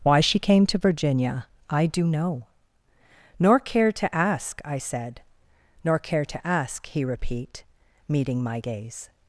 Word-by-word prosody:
"Why 145 0 +7
she 210 +7 +5
came 200 0 +6
to 205 - +1
Virginia 145 - 0 0.2
I 150 +1 +2
do 170 +1 0
know" 160 -6 -2 0.9
"Nor 210 +9 +7
care 230 -4 +2
to 195 -2 -3
ask," 190 +5 -1
I 145 -1 -5
said. 120 -2 -7 0.6
"Nor 160 -1 +2
care 155 -3 -2
to 155 - -10
ask," 170 -8 -2
he 145 -4 -3
repeat, 125 0 -8 0.4
meeting 135 -4 -1
my 115 -1 -5
gaze. 115 -1 -9
150 Hz, 150 wpm, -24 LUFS, 125-180 Hz, 0.9 s, Why